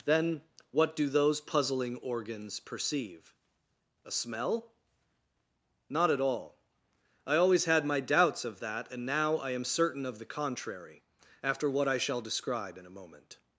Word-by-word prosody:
Then 160 0 +3 0.3
what 160 0 +3
do 150 -3 +1
those 145 +1 +3
puzzling 130 -5 0
organs 115 -4 -6
perceive? 115 - -5 0.7
A - - -15
smell? 125 - -2 1.2
Not 175 - +3
at 135 - +2
all; 130 -4 -1 0.7
I 145 - +3
always 180 +2 +6
had 160 -2 +4
my 145 -1 +1
doubts 145 +2 +4
of 110 -5 -8
that 110 -2 -5
and 125 -1 -7
now 155 +4 +2
I 135 -3 -4
am 125 0 -3
certain 140 0 +1
of 125 -4 -6
the 115 - -12
contrary, 145 -5 -6 0.4
after 135 +2 +1
what 140 0 +1
I 135 -1 +2
shall 120 0 0
describe 110 -4 -3
in 90 - -17
a - - -19
moment. 85 -6 -18
135 Hz, 155 wpm, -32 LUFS, 120-150 Hz, 1.2 s, always